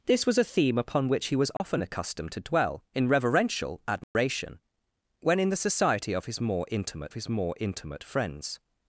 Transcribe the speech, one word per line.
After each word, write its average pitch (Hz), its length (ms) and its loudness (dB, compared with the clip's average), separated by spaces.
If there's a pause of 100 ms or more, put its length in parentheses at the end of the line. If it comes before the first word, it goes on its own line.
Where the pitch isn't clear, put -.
This 247 180 4
was 233 140 4
a 240 40 4
theme 131 360 4
upon 135 300 0
which 123 180 2
he - 80 0
was 135 180 2
often - 280 -2
accustomed 82 500 -6
to - 80 -8
dwell 104 440 -2 (120)
in 131 120 2
reverential 127 800 2
admiration, - 720 -2 (640)
when 170 180 2
in 190 100 4
the 196 200 -2
society 117 440 2
of 90 120 -2
his 113 160 -6
more 98 300 0
intimate 92 420 -4
his 113 160 -8
more 95 300 -2
intimate 90 420 -6
friends. 80 580 -6 (280)